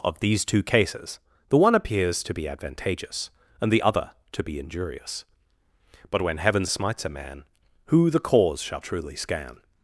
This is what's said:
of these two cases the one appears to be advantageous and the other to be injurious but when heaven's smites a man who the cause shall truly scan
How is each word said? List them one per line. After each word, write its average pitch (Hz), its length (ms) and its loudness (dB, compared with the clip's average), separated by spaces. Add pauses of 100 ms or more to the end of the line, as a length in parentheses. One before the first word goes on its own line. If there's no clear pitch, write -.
of 85 160 -2
these 104 260 0
two 104 180 2
cases - 560 0 (300)
the 139 80 4
one 214 180 6
appears 95 480 0
to - 100 -8
be 82 140 -6
advantageous - 800 -8 (300)
and 110 120 0
the 113 100 4
other 101 300 0 (200)
to - 120 -6
be 76 140 -6
injurious 82 680 -10 (840)
but - 140 -2
when 82 140 -4
heaven's 95 340 2
smites 101 360 -4
a 80 40 -6
man 69 340 -12 (440)
who 165 220 6
the 156 120 2
cause 90 420 4
shall - 180 -8
truly 78 360 -8
scan 71 400 -8 (260)